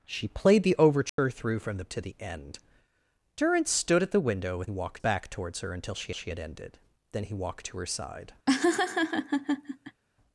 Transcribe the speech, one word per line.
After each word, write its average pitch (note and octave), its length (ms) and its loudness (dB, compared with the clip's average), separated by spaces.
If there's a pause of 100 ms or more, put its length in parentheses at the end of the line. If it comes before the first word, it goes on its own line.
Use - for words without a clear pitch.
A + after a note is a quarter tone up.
She - 220 -6
played G3 360 6
the F3+ 140 4
overture C#3+ 540 4
through A2+ 280 -2
from G#2 180 -4
the F#2+ 80 -6
to - 160 -6
the F#2 180 -10
end. D#2+ 400 -10 (760)
Durrance E4 340 2
stood E3+ 320 4
at F#3+ 100 -2
the G#3 80 4
window F#2 360 0
with F2+ 140 -4
walked F2+ 320 -6
back G#2 340 -2
towards F2 300 -8
her F#2 120 -6
until - 220 -8
she - 180 -8
she - 180 -8
had F2 100 -8
ended. D#2 400 -12 (320)
Then G#2 140 -4
he A2 80 -10
walked F#2 340 -8
to - 100 -10
her F2+ 80 -6
side. - 480 -10 (2000)